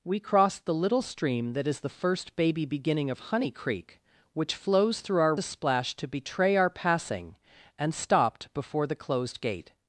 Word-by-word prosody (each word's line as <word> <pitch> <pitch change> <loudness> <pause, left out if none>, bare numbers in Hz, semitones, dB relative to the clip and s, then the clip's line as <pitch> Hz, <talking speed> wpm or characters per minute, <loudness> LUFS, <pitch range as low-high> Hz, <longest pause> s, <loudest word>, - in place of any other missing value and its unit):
We 190 +4 -2
crossed 200 -1 +4
the 170 - 0
little 195 +10 +2
stream 120 - -2
that 140 +2 -2
is 145 -3 -1
the 140 - -5
first 180 +3 -2
baby 165 -1 +2
beginning 145 0 -1
of 125 - -5
Honey 230 +4 -1
Creek - - -6 0.3
which 160 0 -1
flows 200 +3 +3
through 190 -4 +1
our 155 -1 +5
a - - -1
splash 130 -8 -1
to 150 - -7
betray 145 +8 +1
our 185 -2 +6
passing, 130 - -2 0.4
and 150 +2 -1
stopped - - +2
before 150 +1 -2
the 155 - -3
closed 125 -6 -4
gate. - - -5
160 Hz, 180 wpm, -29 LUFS, 140-185 Hz, 0.4 s, our